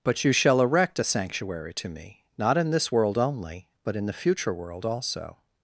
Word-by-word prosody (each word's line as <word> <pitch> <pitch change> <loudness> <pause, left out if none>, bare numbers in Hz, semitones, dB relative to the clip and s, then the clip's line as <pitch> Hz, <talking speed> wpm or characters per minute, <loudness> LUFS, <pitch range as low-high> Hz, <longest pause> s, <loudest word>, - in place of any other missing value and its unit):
But 125 - 0
you 140 - +5
shall 130 0 +5
erect 180 +8 +3
a - - +2
sanctuary 90 -4 -2
to - - -5
Me 85 +6 -16 0.2
not 125 +8 +3
in 165 -2 +1
this 160 -1 +2
world 110 -2 +1
only, 95 - -3 0.2
but 110 -1 -4
in 105 - -4
the 105 - -4
future 180 - -1
world 85 +3 -11
also. 115 +2 -4
115 Hz, 200 wpm, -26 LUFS, 90-135 Hz, 0.2 s, you